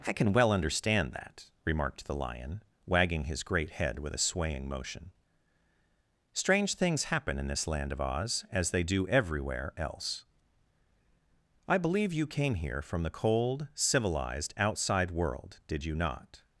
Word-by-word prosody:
"I - - +1
can 100 - +3
well 120 -3 +7
understand 90 - +2
that," - - -13
remarked 75 -5 -2
the - - -5
Lion, 65 - -7 0.2
wagging 90 -4 +3
his - - -4
great - - -1
head - - -2
with 75 0 -7
a - - +3
swaying 80 -6 -1
motion. 70 +6 -8 1.2
"Strange 195 +1 +4
things 170 -6 +2
happen 70 - -1
in 70 0 -4
this 70 +3 -1
Land 75 -3 -3
of 70 - -6
Oz, 70 - -1
as 90 -2 +1
they 90 -1 +2
do 95 +2 +1
everywhere 75 - +1
else. - - -4 1.4
I 180 - +5
believe 190 +2 +1
you 155 -1 0
came 145 -4 0
here 70 -6 -4
from 85 +2 -4
the 80 - -2
cold, 120 - +1
civilized, 75 - +1
outside 90 -2 +2
world, 85 -1 -4
did 75 -1 -5
you 80 -1 -4
not?" 80 -5 -4
85 Hz, 155 wpm, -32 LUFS, 70-115 Hz, 1.4 s, well